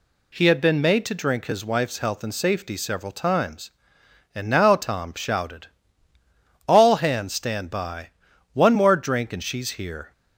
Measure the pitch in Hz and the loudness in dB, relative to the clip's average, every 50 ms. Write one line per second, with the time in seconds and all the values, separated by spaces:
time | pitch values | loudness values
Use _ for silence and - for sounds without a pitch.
0 | _ _ _ _ _ _ - - 175 170 165 143 151 165 160 147 143 160 190 226 | _ _ _ _ _ _ -2 2 4 4 4 4 2 2 2 4 2 2 2 2
1 | 220 - 208 175 - 143 127 117 - - 113 98 104 110 113 120 123 120 - - | -2 -6 -8 -4 -2 -2 -2 -2 -4 -6 -6 -6 -4 -2 -2 -2 -2 -2 -4 -6
2 | - 110 104 - - 110 104 - - 180 202 185 - - 104 92 - - 107 92 | -4 -4 -4 -4 -8 -8 -6 -2 -2 -2 -2 -2 -4 -10 -8 -8 -6 -6 -6 -6
3 | 98 98 - - - 175 185 175 120 82 78 - - - _ _ _ _ _ _ | -8 -10 -12 -4 -2 -2 0 0 -2 -4 -8 -14 -18 -20 _ _ _ _ _ _
4 | _ _ _ _ _ _ _ 104 98 107 123 156 202 214 202 - - - 107 90 | _ _ _ _ _ _ _ -10 -4 0 2 4 4 4 4 2 0 -6 -6 -6
5 | 85 85 82 - - - 110 95 87 82 82 82 - - _ _ _ _ _ _ | -8 -10 -10 -10 -4 -2 -2 -2 -4 -6 -12 -18 -20 -20 _ _ _ _ _ _
6 | _ _ _ _ _ _ _ _ _ _ _ _ _ - 165 208 226 233 226 - | _ _ _ _ _ _ _ _ _ _ _ _ _ 4 6 8 8 8 6 4
7 | 175 156 131 113 101 95 - - - 123 110 101 95 85 107 101 90 85 85 85 | 2 0 0 -2 -4 -6 -8 -6 -4 -4 -4 -4 -6 -6 -6 -6 -6 -6 -8 -10
8 | 82 - _ _ _ _ _ _ _ _ _ 127 165 220 226 208 196 196 190 160 | -14 -16 _ _ _ _ _ _ _ _ _ 4 4 6 6 6 6 4 4 4
9 | - - 131 120 120 - - 90 - - - 123 127 - - - 95 90 80 76 | 0 -2 -2 -2 -2 -4 -8 -8 -8 -8 -8 -6 -8 -8 -8 -8 -8 -8 -8 -10
10 | 76 _ _ _ _ _ _ | -14 _ _ _ _ _ _